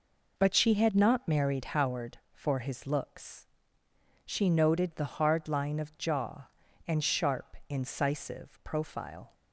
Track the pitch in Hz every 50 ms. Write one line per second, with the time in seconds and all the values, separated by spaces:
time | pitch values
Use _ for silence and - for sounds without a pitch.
0 | _ _ _ _ _ _ _ _ 190 190 - - - 226 220 202 220 226 196 196
1 | 202 220 254 254 - - 156 147 143 139 139 135 - - - 151 139 131 127 123
2 | 117 120 - - _ _ _ - - 156 139 127 117 135 123 - - 135 147 139
3 | - _ _ - - - - - - _ _ _ _ _ _ _ _ _ _ _
4 | _ _ _ _ _ - - - 208 180 170 160 156 156 160 165 180 170 - -
5 | 147 135 - - 156 151 160 165 - 156 151 143 143 147 151 151 151 147 - _
6 | - 165 151 139 123 - - - 135 - _ _ _ _ _ _ - - 160 151
7 | 147 - - - 180 147 135 123 - _ - - - _ 143 135 127 - - -
8 | 147 139 147 - - - - - - - - _ _ - - 156 156 - - -
9 | 95 76 78 87 117 - _ _ _ _